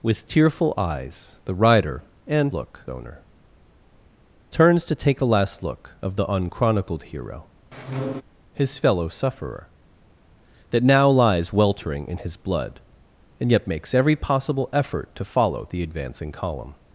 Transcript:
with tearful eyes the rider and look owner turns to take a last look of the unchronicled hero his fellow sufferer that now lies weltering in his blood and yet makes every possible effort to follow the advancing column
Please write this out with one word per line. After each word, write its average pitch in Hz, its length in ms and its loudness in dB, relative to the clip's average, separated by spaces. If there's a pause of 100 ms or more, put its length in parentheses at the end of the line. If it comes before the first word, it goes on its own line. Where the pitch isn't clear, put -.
with 113 240 -2
tearful 156 500 2
eyes 73 680 -6
the 92 80 -4
rider 92 500 4 (220)
and 147 280 0
look 69 340 -10
owner 62 380 -12 (1300)
turns 170 340 4
to 156 100 -4
take - 260 0
a 139 40 2
last 101 380 0
look - 300 -10 (100)
of 95 140 -4
the 104 140 -2
unchronicled 95 760 -2
hero 64 440 -12 (1040)
his - 260 -4
fellow 90 300 0
sufferer 65 600 -8 (1040)
that 120 140 2
now 139 260 6
lies 107 420 4
weltering 98 540 0
in 87 120 -8
his 85 180 -10
blood 71 440 -4 (600)
and 123 100 0
yet 113 160 2
makes 82 260 -6
every 135 220 4
possible 135 580 -2
effort - 440 -4
to 98 80 -8
follow 82 440 0
the 87 140 -4
advancing 78 480 -8
column 73 460 -8 (180)